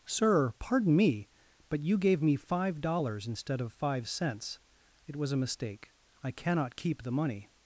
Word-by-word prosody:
"Sir, 165 - +4
pardon 230 -12 +4
me; 145 - +4 0.4
but 155 -2 -1
you 180 +9 +2
gave 190 -4 +4
me 155 -2 +5
five 180 +2 -2
dollars 145 -11 -2
instead 125 +4 -4
of 120 -3 -5
five 130 -4 -3
cents. 125 - -3 0.5
It 150 - -11
was 145 -1 -2
a 140 - +1
mistake; 115 -5 -4 0.3
I 130 - -4
cannot 150 -4 -1
keep 155 -9 -3
the 125 - -6
money." 125 -7 -2
145 Hz, 175 wpm, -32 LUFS, 120-170 Hz, 0.5 s, me